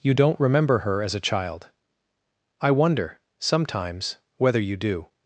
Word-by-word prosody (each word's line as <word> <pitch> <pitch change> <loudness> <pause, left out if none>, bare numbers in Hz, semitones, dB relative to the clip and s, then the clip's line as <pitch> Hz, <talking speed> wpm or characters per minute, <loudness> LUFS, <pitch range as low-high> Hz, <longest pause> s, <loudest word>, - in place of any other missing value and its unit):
"You 135 - +3
don't 140 +4 +4
remember 135 -2 +4
her 100 -1 -2
as 105 0 -3
a - - -3
child?" 90 -4 -3 0.9
"I 140 - +3
wonder, 150 +3 +1 0.2
sometimes, 110 - -2 0.2
whether 130 -2 +3
you 100 -1 -3
do." 95 -5 -4
115 Hz, 150 wpm, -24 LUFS, 100-140 Hz, 0.9 s, don't